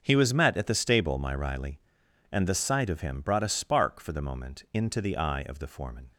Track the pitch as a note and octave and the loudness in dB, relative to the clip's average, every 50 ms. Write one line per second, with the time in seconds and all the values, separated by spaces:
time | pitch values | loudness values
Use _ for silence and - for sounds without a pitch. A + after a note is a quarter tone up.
0 | _ - C#3 C#3 C#3 A#2+ B2 D#3 E3 C3 - - G#2 - A2 - - - A#2+ A2+ | _ 4 6 6 6 4 4 4 4 4 4 2 -2 0 0 0 2 4 4 4
1 | F2 D#2 C2+ C2+ C2+ C2+ C#2 C#2 C#2+ C2+ C2+ C2+ C2+ C#2 C#2 - _ _ _ _ | 4 2 -2 0 -2 -2 -2 -2 -2 -2 -4 -4 -6 -8 -8 -10 _ _ _ _
2 | _ _ _ _ _ _ - G2+ F#2 F2 F#2+ - - - C#3 C#3 C3 G2 E2 D#2 | _ _ _ _ _ _ 0 0 2 2 2 0 0 0 0 0 0 -2 -2 -4
3 | - D2 C2+ C#2 C#2+ G2+ G2+ G#2+ G#2+ G#2 - - - _ D3+ C#3 F#2 A#1 - - | -4 -6 -6 -4 -2 0 0 0 2 0 -2 -4 -2 _ 2 2 2 2 0 -8
4 | - - D#2 D2+ C#2+ C#2 C2 B1+ B1+ C2 C2+ - - _ - G#2+ A2+ A2 - A#2 | -10 -8 -6 -4 -4 -4 -6 -8 -10 -12 -14 -16 -16 _ -2 -2 -2 0 -2 -2
5 | G2 G2+ - - D#2+ D2+ C#2 C2+ C#2+ - C2+ C#2+ D#2 D2 - - C#2+ B1+ A#1+ C2 | -2 -2 -2 0 -2 -2 -2 -4 -6 -8 -10 -10 -10 -12 -10 -10 -10 -10 -10 -12
6 | B1+ B1 _ | -16 -18 _